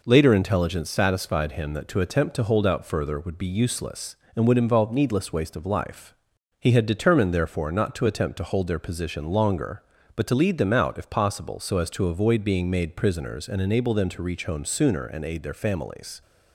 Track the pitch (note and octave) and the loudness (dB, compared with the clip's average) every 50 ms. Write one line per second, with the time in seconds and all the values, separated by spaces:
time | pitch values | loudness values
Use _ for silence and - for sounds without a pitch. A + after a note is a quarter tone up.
0 | _ A#2+ A#2+ C#3+ C#3+ C3 A2 F#2+ F#2 - G2+ F2+ F2 E2 F#2+ F2 D2+ - - - | _ 8 6 8 8 8 6 6 4 2 2 2 2 0 -2 -4 -6 -4 0 0
1 | G2+ F#2+ F#2 F2+ - - - D#2 D2+ D2+ - - D#2 D2 D2+ D2+ D2 - - G#2 | 2 2 2 -2 -2 -2 -2 -2 -2 -2 -4 -6 -6 -4 -6 -6 -8 -4 -2 -2
2 | F2+ - - C#3 D3 E3+ - - A2+ G2 A2+ G#2+ G2+ F#2+ E2+ - - - - D#2+ | -2 0 0 0 0 0 -2 -4 0 2 2 2 4 2 0 0 -4 -4 -4 -2
3 | D2 C#2+ D2+ D2 E2 F2+ E2 - G2 F2+ F#2 G#2 B2 A#2+ - - - - - - | -2 -2 -4 -6 -6 -8 -8 -6 -6 -4 0 0 0 0 -2 -4 -8 -8 -10 -12
4 | - - - _ _ _ _ A#2 A2+ A#2 B2 B2 A#2+ A2 A#2+ A2+ G#2+ A2 A2+ C3+ | -14 -14 -14 _ _ _ _ 2 4 4 4 4 4 4 4 4 2 2 2 0
5 | D3 B2 G#2+ F#2+ - - - D#2+ D#2+ - - - D#2 F#2 G#2 F2+ - - - - | 0 2 0 -2 -2 -2 -4 -4 -4 -4 -8 -8 -4 -2 -2 -2 -2 -6 -12 -18
6 | - - _ _ _ _ _ _ _ _ _ _ - B2+ A#2 A#2+ A2 G#2+ A2 - | -20 -20 _ _ _ _ _ _ _ _ _ _ 4 6 6 6 4 2 -2 2
7 | - F#3 F3 D3 G#2 F2+ E2+ E2+ E2 D2+ - E2+ D2+ D2+ E2+ G#2 G#2 - - - | 4 4 6 6 4 4 2 2 0 0 -2 -4 -4 -2 0 -2 -2 -2 -2 0
8 | C3 G#2+ - - G#2 C#2+ - - F#2 - - G2 F#2 E2+ F2 D#2 - - E2+ E2 | 0 0 0 0 -4 -4 -2 -8 -6 -2 -2 -2 0 -2 -4 -4 -4 -8 -6 -6
9 | E2+ D#2 - D2+ D2 D#2+ F2+ G#2+ A2 G#2 F#2+ D#2 A#1+ G1+ - - _ _ _ _ | -6 -6 -6 -6 -6 -2 0 2 2 2 0 -2 -4 -8 -10 -12 _ _ _ _
10 | _ _ - - A2 - B2+ B2+ D#3+ G3+ F#3 C#3+ G#2+ F#2+ A2+ B2+ F2 C2 - D#2 | _ _ -4 -4 -2 0 2 2 4 2 2 0 0 2 2 2 0 0 -4 -8
11 | - _ - A2+ G#2 G2+ - - E2 - - - - - G#2+ F2+ E2 - - - | -12 _ -2 0 0 0 -2 -4 -10 -10 -10 -10 -6 -2 0 0 0 -2 -2 -2
12 | G2+ F2 E2 F2 G#2 A2+ A#2 A2+ G2+ G#2 F#2+ F2+ F2+ F2+ F#2 F2+ F2 D#2 - - | -2 -2 0 0 2 2 2 2 0 0 0 0 0 0 0 0 -2 -4 -4 0
13 | - G#2 E2+ E2+ C2+ A#1 A1+ C#2 - - - F#2+ F#2+ G2 G#2+ B2 B2 B2 A2 G#2 | 0 0 0 0 -6 -8 -8 -10 -10 -6 -4 -2 -2 0 0 0 0 0 0 0
14 | F#2+ F2+ - - F2 F2+ F2 - - - E2 D2 C#2+ - - - D3+ C#3 G2 C#2+ | 0 -2 -2 -4 -6 -6 -6 -6 -6 -6 -6 -6 -6 -6 -2 2 2 2 2 0
15 | B1 A#1 C2 D#2 D2+ D#2 E2 D#2 C#2 D2 - - - G#2+ G2 E2 C2 G1+ G1+ G1+ | -4 -8 -8 -8 -6 -6 -6 -6 -8 -8 -8 -4 -4 -2 -2 -2 -6 -8 -12 -14
16 | - - - - _ _ _ _ _ _ | -14 -16 -16 -18 _ _ _ _ _ _